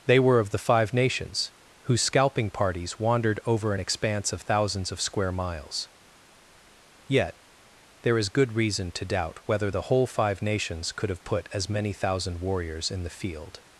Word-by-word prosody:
They 125 0 +9
were 130 -2 +7
of 105 -3 0
the - - -2
Five 115 -5 +3
Nations, 125 0 +1 0.3
whose 120 -3 +3
scalping 135 -5 +3
parties 90 -3 -2
wandered 115 -1 +2
over 110 -3 +1
an 95 - -2
expanse 105 +2 0
of - - -7
thousands 100 -3 0
of 90 - -7
square 95 -3 0
miles. 90 -5 -5 1.2
Yet - - +2 0.7
there 115 -1 +4
is 105 -3 +1
good 135 0 +3
reason 100 -5 0
to 100 - -5
doubt 90 -5 -3
whether 105 -3 0
the - - -2
whole 130 0 +4
five 105 -5 -1
nations 100 -6 -2
could - - -4
have - - -6
put - - -3
as 100 -2 -2
many 105 -1 -2
thousand 95 -1 -2
warriors 85 -4 -3
in 95 -2 -6
the 85 - -7
field. - - -10
105 Hz, 175 wpm, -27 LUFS, 95-115 Hz, 1.2 s, They